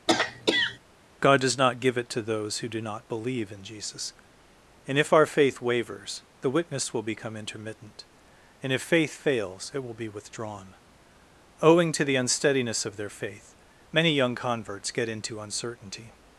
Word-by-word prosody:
God 140 -1 +7
does 130 -1 +2
not 125 -2 +3
give 130 -1 +2
it 120 0 -3
to 125 - -3
those 105 -1 -3
who 120 - -7
do 110 0 -6
not 110 +1 -9
believe 115 -2 -5
in 100 -2 -15
Jesus; 100 -1 -8 0.7
and 135 +1 -2
if 150 +2 +4
our 155 -3 +9
faith 135 -2 +3
wavers, 120 -2 -3 0.2
the 135 - 0
witness 145 -4 -2
will - - -2
become 110 +1 -7
intermittent; 110 0 -12 0.6
and 135 - -3
if 130 - +1
faith 165 -5 +2
fails, 100 -10 -2
it 135 -2 -5
will 120 -2 -11
be 115 0 -9
withdrawn. 105 -2 -12 0.9
Owing 165 +1 +7
to 155 0 +1
the 135 -1 +2
unsteadiness 130 -2 +2
of 100 - -8
their 105 -2 -8
faith, - - -11 0.4
many 160 0 +5
young 125 -3 +3
converts 115 -5 -5
get 115 - -2
into 110 0 -7
uncertainty. 110 0 -8
120 Hz, 160 wpm, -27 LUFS, 110-135 Hz, 0.9 s, our